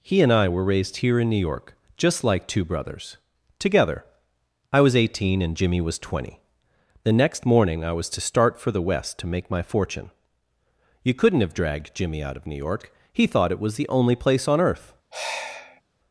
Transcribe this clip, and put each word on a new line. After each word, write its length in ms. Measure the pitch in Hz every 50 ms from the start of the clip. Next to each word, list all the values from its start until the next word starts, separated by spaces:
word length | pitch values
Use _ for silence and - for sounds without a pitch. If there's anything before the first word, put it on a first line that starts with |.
| _
He 180 | - 190 196
and 120 | 165 123 117
I 160 | 110 101 92
were 140 | 87 90 92
raised 340 | 98 98 95 92 - -
here 220 | - - 123 120 120
in 100 | 117 113
New 100 | 110 101
York, 380 | 92 80 69 64 _ - _ _ _ _ _
just 280 | - - 175 170 - -
like 240 | 117 98 90 -
two 180 | - - 107 90
brothers, 520 | 80 90 76 64 - - - - - - _ _ _ _ _ _ _ _ _
together. 440 | - 202 196 190 123 80 71 64 - _ _ _ _ _ _ _ _ _ _ _ _ _ -
I 80 | 139
was 140 | 143 135 123
eighteen 480 | 123 113 110 - - 101 95 95 95 90
and 140 | 82 82
Jimmy 220 | - 95 87 90 87
was 200 | 85 82 - -
twenty. 420 | - - 95 73 62 - - _ _ _ _ _ _ _ _ _ _ _ _ _ _
The 100 | 110 110
next 320 | 117 139 160 - - -
morning 380 | 123 117 117 107 85 80 82 80
I 100 | 82 85
was 160 | 85 85 -
to 120 | - -
start 380 | - - - 127 117 120 - -
for 120 | - 127
the 100 | 101 98
West 380 | 85 92 90 71 - - - -
to 80 | -
make 240 | 85 87 90 - _
my 100 | 92 87
fortune. 480 | 87 - - 107 92 - - - - 90 _ _ _ _ _ _ _ _ _ _ _ _ _ _ _ _ _ _ _
You 100 | 127 123
couldn't 280 | - - 226 185 135
have 120 | 101 82 -
dragged 420 | - 87 78 73 76 78 - _
Jimmy 280 | - 95 85 78 76 73
out 140 | 69 65
of 100 | 64 -
New 80 | 80 73
York; 360 | 69 69 78 95 - - - _ _ _ _ _
he 140 | - 233
thought 240 | - - 113 90 87
it 80 | 90 92
was 160 | 104 107 107
the 120 | 139 147 -
only 260 | - 131 123 123 123
place 320 | - - 135 131 131 -
on 120 | - 147 156
earth. 340 | 180 139 85 - - - _ _ _ _ - - - - - - - - - - - - - _ _ _ _ _ _ _